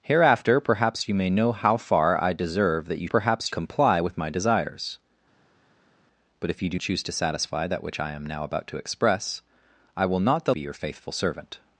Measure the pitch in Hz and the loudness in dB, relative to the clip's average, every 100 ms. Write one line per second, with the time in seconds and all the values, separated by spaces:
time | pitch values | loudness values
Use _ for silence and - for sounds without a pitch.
0 | - 156 160 117 - 131 - 104 113 - | 2 6 6 6 4 4 4 2 2 0
1 | - 98 92 95 117 113 107 117 - 87 | -2 0 2 2 2 2 2 2 2 2
2 | 80 82 90 87 85 90 95 80 82 80 | 4 2 0 -2 -2 0 2 0 -4 -6
3 | 87 - 107 113 - - 85 - 139 87 | 0 0 2 -2 -4 -6 -4 2 4 4
4 | 87 - 80 92 107 110 73 76 - - | 0 -4 -6 -2 0 0 -2 -10 -14 -14
5 | _ _ _ _ _ _ _ _ _ _ | _ _ _ _ _ _ _ _ _ _
6 | _ _ _ _ 85 85 90 90 - 90 | _ _ _ _ -6 -2 -4 -4 -4 -4
7 | - - 82 76 - 78 87 90 82 - | -4 -4 -2 -2 -6 -4 -4 -4 -6 -8
8 | 76 73 73 76 76 80 - 76 - - | -8 -8 -10 -8 -6 -8 -8 -12 -10 -2
9 | 117 95 - - _ _ _ _ _ - | 0 0 -4 -12 _ _ _ _ _ -2
10 | 95 92 104 160 - 113 71 - 76 - | 0 2 2 2 0 -2 -4 -8 -10 -10
11 | - - 92 73 - - _ | -12 -4 -4 -4 -14 -20 _